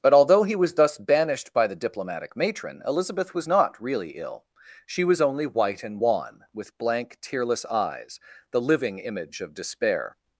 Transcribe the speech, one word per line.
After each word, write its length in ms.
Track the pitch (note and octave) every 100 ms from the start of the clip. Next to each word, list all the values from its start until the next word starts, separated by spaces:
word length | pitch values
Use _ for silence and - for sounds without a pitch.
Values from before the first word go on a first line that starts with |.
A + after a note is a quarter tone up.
But 120 | C#3+
although 300 | C#3+ C#3+ G3
he 120 | G3+
was 180 | G#3 F3
thus 240 | - D3+ -
banished 560 | G#2 D3 D#3+ C3+ -
by 140 | A#2+ A2
the 80 |
diplomatic 600 | F2+ A#2 G#2 F#2 E2 E2
matron, 460 | - G#2+ - D2 C#2+
Elizabeth 480 | - D3+ F#3 F#3+ F#3
was 140 | F3 D#3
not 340 | F#3+ B2 -
really 300 | A#2+ B2+ E2
ill. 340 | C#2+ D#2+ - _ _ - - -
She 180 | -
was 160 | F3+ F3
only 260 | D3 C#3 D3
white 380 | A2 G2+ G2
and 180 | A2 G#2
wan, 460 | A#2 G2 A#1 - _
with 240 | G#2+ G2+ _
blank 400 | A#2 A#2 A#2+ -
tearless 440 | - C3+ A#2+ A2+
eyes, 540 | - A2 F2+ C2 A#1 - - - _
the 100 | B2
living 380 | B2+ D#3+ A#2+ F#2+
image 440 | G2+ G2+ D#2+ -
of 120 | F2+
despair. 640 | D2+ - - A2 F2 A#1 _ _